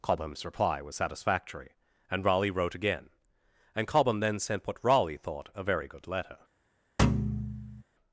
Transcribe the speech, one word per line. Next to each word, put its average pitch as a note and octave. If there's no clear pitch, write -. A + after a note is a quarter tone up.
Cobham's D#2
reply E2
was D2
satisfactory, E2
and F#2+
Raleigh G2
wrote F2
again, F#2
and A2
Cobham B2
then G#2+
sent -
what -
Raleigh A2+
thought D2
'a G2
very F2
good -
letter.' F2+